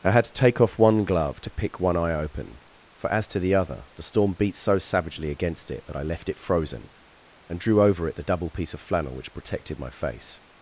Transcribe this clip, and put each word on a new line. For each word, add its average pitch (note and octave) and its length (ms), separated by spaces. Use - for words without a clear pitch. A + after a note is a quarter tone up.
I F#2+ 80
had A#2 140
to - 80
take B2+ 260
off A2+ 200
one A2 260
glove E2 360
to - 100
pick - 280
one F2 160
eye E2+ 180
open, D2 500
for - 160
as G#2+ 180
to G2+ 100
the F#2 140
other, F2 320
the - 80
storm G#2 300
beat G2+ 220
so G2+ 220
savagely D#2+ 520
against E2 400
it A#1 180
that - 80
I C#2 80
left D#2+ 260
it - 80
frozen, C#2+ 540
and F2 100
drew G#2+ 240
over F2+ 260
it - 80
the D#2 60
double E2+ 280
piece - 240
of - 60
flannel D2 360
which - 180
protected - 460
my C2 100
face. - 520